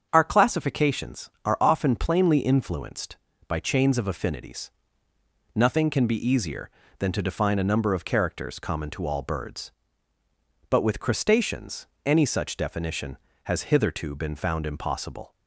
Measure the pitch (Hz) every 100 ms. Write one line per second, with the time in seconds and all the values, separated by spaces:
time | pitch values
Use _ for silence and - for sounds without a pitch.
0 | _ 160 156 208 233 165 139 - 151 -
1 | - - - _ 107 107 135 214 139 117
2 | - 175 180 151 - 135 - 78 57 -
3 | - - _ _ _ 82 - 135 139 123
4 | 98 87 95 67 - - - _ _ _
5 | _ _ _ _ _ 107 123 160 156 143
6 | 117 113 123 131 87 53 - _ _ _
7 | 95 95 85 - 104 101 95 107 107 92
8 | - 117 87 - 65 - - 80 76 -
9 | 82 71 67 73 55 - - _ _ _
10 | _ _ _ _ _ _ _ 127 107 -
11 | - 113 - 226 - 60 53 - - _
12 | - 156 143 - 76 - 78 - 82 -
13 | 71 64 _ _ - 90 - 147 104 -
14 | 78 71 78 76 90 80 76 71 73 67
15 | - 65 - _